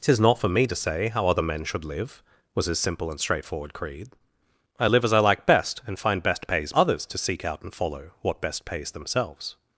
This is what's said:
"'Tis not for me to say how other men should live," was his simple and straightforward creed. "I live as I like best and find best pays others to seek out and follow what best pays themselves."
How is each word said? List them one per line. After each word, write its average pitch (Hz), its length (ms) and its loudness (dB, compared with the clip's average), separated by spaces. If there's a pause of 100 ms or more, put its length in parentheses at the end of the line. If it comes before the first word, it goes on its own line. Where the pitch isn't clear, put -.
"'Tis 127 180 4
not 113 200 6
for 101 100 0
me 107 160 4
to 104 100 -6
say 87 340 -2
how 107 180 0
other 85 160 4
men 78 200 -4
should 78 220 -6
live," 76 380 -8 (320)
was 85 100 0
his 85 140 -2
simple 85 320 -4
and 76 80 -10
straightforward 76 520 -4
creed. 76 380 -10 (720)
"I 117 80 4
live 117 180 6
as 110 80 2
I 110 80 6
like 101 240 4
best - 420 2
and 98 140 -8
find 98 220 0
best - 260 -2
pays 78 280 -2
others 120 300 2
to - 100 -12
seek - 300 -4
out 78 160 -6
and 82 100 -12
follow 76 380 -6 (100)
what 90 220 -2
best - 240 -6
pays 78 260 -8
themselves." 80 640 -6 (220)